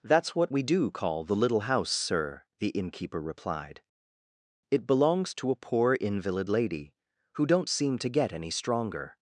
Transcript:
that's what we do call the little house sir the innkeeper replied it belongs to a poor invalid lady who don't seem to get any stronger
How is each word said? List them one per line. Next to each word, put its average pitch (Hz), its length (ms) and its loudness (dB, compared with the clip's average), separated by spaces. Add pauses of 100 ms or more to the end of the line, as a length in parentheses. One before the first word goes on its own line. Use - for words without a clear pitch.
that's 151 320 2
what 170 160 2
we 139 140 0
do 135 280 2
call 80 340 -2
the 98 100 2
little 113 260 4
house 110 300 0
sir 73 520 -2 (160)
the 104 100 -2
innkeeper 90 520 -6
replied 76 600 -8 (880)
it 139 160 2
belongs 156 480 2
to 131 160 -2
a 127 40 2
poor 123 440 2
invalid 95 500 -2
lady 95 460 -2 (400)
who 147 120 0
don't 170 240 2
seem 139 300 0
to 127 100 -4
get 120 240 0
any 82 180 -6
stronger 101 680 -4 (180)